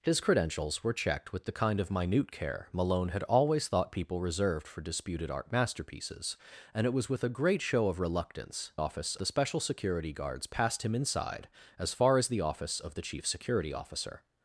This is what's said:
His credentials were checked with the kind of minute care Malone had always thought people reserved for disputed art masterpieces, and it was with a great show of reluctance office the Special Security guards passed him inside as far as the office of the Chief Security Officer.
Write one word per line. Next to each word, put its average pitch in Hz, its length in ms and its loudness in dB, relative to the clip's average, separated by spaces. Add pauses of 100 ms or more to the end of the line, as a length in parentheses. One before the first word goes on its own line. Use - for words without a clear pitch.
His 165 160 4
credentials 80 640 2
were 117 100 2
checked - 380 -2
with 92 120 -4
the - 80 -6
kind 107 280 2
of 95 120 0
minute 95 400 2
care - 400 -6
Malone 90 380 2
had 95 140 -2
always 147 440 4
thought 92 240 2
people 90 280 -2
reserved 87 480 0
for - 140 -10
disputed 82 480 -4
art 67 220 -6
masterpieces, - 880 -4 (360)
and 110 140 2
it 123 60 2
was 131 140 0
with 131 160 0
a 120 60 0
great 156 320 0
show 117 260 2
of 87 120 0
reluctance 85 760 -2
office 76 420 -4
the 95 80 -4
Special 139 340 0
Security 85 520 -2
guards 71 360 -6
passed - 340 0
him 110 140 0
inside - 520 -2 (300)
as 87 160 -4
far 131 240 6
as 123 80 2
the 113 140 0
office 76 400 -2
of 78 160 -10
the 82 100 -6
Chief - 180 -8
Security 87 480 -2
Officer. - 520 -8 (200)